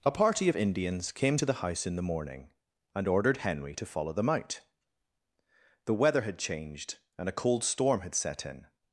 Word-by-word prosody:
A 140 Hz, -, +5 dB
party 210 Hz, 0 st, +4 dB
of 170 Hz, -, +5 dB
Indians 90 Hz, -3 st, -1 dB
came 140 Hz, +2 st, +2 dB
to 150 Hz, -, +2 dB
the 135 Hz, -, +3 dB
house 90 Hz, -6 st, -3 dB
in 90 Hz, -1 st, -3 dB
the 90 Hz, -, -3 dB
morning, 75 Hz, -6 st, -6 dB, 0.4 s
and 100 Hz, 0 st, -1 dB
ordered 125 Hz, +9 st, +4 dB
Henry 75 Hz, -7 st, -4 dB
to -, -, -7 dB
follow 80 Hz, +1 st, -4 dB
them -, -, 0 dB
out. -, -, 0 dB, 1.3 s
The 110 Hz, -, +2 dB
weather 145 Hz, +4 st, +5 dB
had 100 Hz, -5 st, -6 dB
changed, 75 Hz, -3 st, -6 dB, 0.2 s
and 90 Hz, -, -6 dB
a -, -, -1 dB
cold 120 Hz, -1 st, +1 dB
storm 130 Hz, 0 st, +3 dB
had 90 Hz, -1 st, -6 dB
set -, -, -1 dB
in. -, -, -12 dB
95 Hz, 195 wpm, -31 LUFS, 85-135 Hz, 1.3 s, A